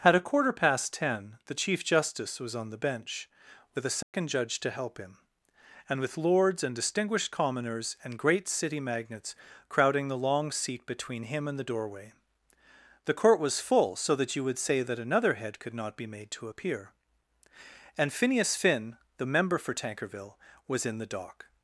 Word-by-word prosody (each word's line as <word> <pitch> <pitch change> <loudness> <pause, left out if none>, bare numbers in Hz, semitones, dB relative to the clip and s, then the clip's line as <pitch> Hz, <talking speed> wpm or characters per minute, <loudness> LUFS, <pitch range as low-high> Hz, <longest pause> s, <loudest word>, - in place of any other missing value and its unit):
At 175 -1 +10
a - - +8
quarter 265 +9 +3
past 160 - +3
ten 110 -8 -3
the - - -7
Chief 175 +4 0
Justice 155 -1 +1
was 120 -2 -7
on 110 -2 -7
the 110 - -11
bench, 120 -1 -4 0.5
with - - -4
a - - +1
second 175 -6 -3
judge 125 -5 0
to - - -1
help 125 -3 -7
him, 95 0 -15 0.7
and 135 -1 -1
with 130 - -4
lords 185 +2 +4
and 135 -4 -1
distinguished 210 - +1
commoners 115 -4 -2
and 120 -2 -9
great 170 - +3
City 155 -3 0
magnates 115 -5 -6 0.3
crowding 140 0 +4
the 135 -1 -3
long 140 +4 +1
seat 125 -3 -3
between 120 -1 -7
him 145 +4 -4
and 140 -1 -5
the 135 - -6
doorway; 110 -2 -6 0.9
the - - +2
Court 225 0 +7
was 145 -5 +1
full, 245 -4 +4
so 155 - +2
that 135 -3 -1
you 140 - -2
would 130 -1 -1
say 130 - +2
that 120 -1 -3
another 200 - +3
head 110 -1 -9
could 120 -1 -10
not 110 -2 -7
be 120 - -8
made 105 0 -14
to 115 - -8
appear; 110 - -6 1.1
and 145 -2 +2
Phineas 245 -4 +4
Finn, 115 - +2 0.2
the 130 - -3
member 175 +6 +3
for 125 - -5
Tankerville, 100 -2 -8 0.3
was 130 -1 -1
in 110 -2 -3
the 110 - -8
dock. 95 -3 -10
130 Hz, 185 wpm, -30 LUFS, 115-155 Hz, 1.1 s, At